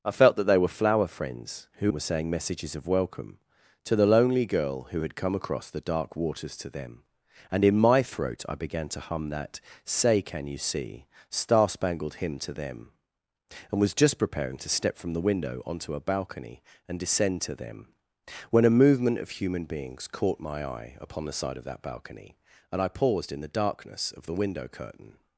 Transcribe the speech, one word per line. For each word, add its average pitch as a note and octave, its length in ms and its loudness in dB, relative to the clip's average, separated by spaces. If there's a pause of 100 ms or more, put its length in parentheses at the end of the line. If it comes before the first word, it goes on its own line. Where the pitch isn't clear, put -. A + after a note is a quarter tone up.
I G#2+ 60 0
felt A#2+ 280 8
that G2+ 80 0
they G2 120 6
were F2+ 220 2
flower G#2+ 260 4
friends B1 680 -10
who G2+ 200 0
were D2 160 -6
saying D#2+ 220 -2
messages E2 440 -4
of C#2+ 140 -8
welcome F2+ 520 -2 (440)
to A2+ 140 2
the G#2 100 8
lonely B2 380 6
girl C#2+ 460 -2
who E2 100 -2
had D#2 160 -6
come F#2+ 180 -2
across D2+ 340 -6
the D2+ 140 -8
dark D#2+ 340 -4
waters D#2 420 -6
to - 120 -12
them B1 320 -12 (480)
and G2 160 4
in G2+ 100 8
my A#2+ 280 6
throat B1+ 440 -6
I - 60 -6
began D#2 360 -6
to D2+ 100 -8
hum D#2 300 -4
that D2 300 -8 (260)
"Say A2+ 360 2
can D2+ 240 -8
you C#2+ 140 -8
see" A#1+ 480 -6 (240)
Star A2 360 4
Spangled D#2+ 540 -4
hymn D#2 240 -4
to - 80 -8
them, B1 380 -10 (800)
and G2+ 100 2
was G2+ 140 2
just - 240 4
preparing C2+ 380 -2
to - 180 -6
step - 220 -2
from E2+ 160 -6
the E2+ 140 0
window D2 380 -2
onto D#2+ 300 -8
a C#2+ 100 -10
balcony E2 560 -6 (260)
and F2+ 120 -8
descend F2+ 420 0
to D2 140 -6
them, A1 320 -14 (640)
when A#2 140 8
a A#2 140 8
movement B2+ 380 6
of - 140 -10
human F2+ 340 -4
beings C#2 420 -10
caught - 320 -2
my D2+ 240 -6
eye B1 380 -10
upon D#2+ 240 -8
the D2 140 -8
side C2 180 -6
of A#1+ 60 -14
that C2 180 -12
balcony A#1+ 560 -14 (340)
and F#2 80 -2
I F#2 200 -2
paused G#2+ 320 0
in C#2+ 100 -8
the D2+ 160 -6
darkness - 540 -4
of - 160 -16
the F2 120 -4
window E2 280 -4
curtain. G#1 500 -16 (200)